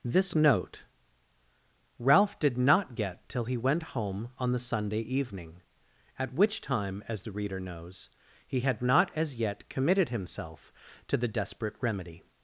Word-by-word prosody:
This 185 Hz, +9 st, +3 dB
note 150 Hz, -, +3 dB, 1.2 s
Ralph 190 Hz, -, +5 dB
did 140 Hz, -5 st, +2 dB
not 135 Hz, +2 st, +4 dB
get 100 Hz, -5 st, -5 dB
till 125 Hz, -3 st, -2 dB
he 125 Hz, +1 st, -2 dB
went 135 Hz, +7 st, +1 dB
home 110 Hz, -4 st, -4 dB
on 125 Hz, -1 st, 0 dB
the 125 Hz, -, 0 dB
Sunday 110 Hz, -3 st, 0 dB
evening; 100 Hz, -9 st, -4 dB, 0.6 s
at 130 Hz, -1 st, -3 dB
which 210 Hz, +9 st, +3 dB
time, 105 Hz, -7 st, -3 dB
as 110 Hz, -2 st, -5 dB
the 110 Hz, -, -7 dB
reader 100 Hz, -1 st, -4 dB
knows, 90 Hz, 0 st, -7 dB, 0.4 s
he 130 Hz, -2 st, -1 dB
had 130 Hz, -3 st, 0 dB
not 155 Hz, +10 st, +4 dB
as 155 Hz, -4 st, -1 dB
yet 110 Hz, -3 st, -3 dB
committed 170 Hz, +7 st, +2 dB
himself 105 Hz, -7 st, -4 dB, 0.4 s
to -, -, +2 dB
the 120 Hz, 0 st, 0 dB
desperate 110 Hz, 0 st, -4 dB
remedy. 90 Hz, -8 st, -4 dB
120 Hz, 155 wpm, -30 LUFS, 105-135 Hz, 1.2 s, Ralph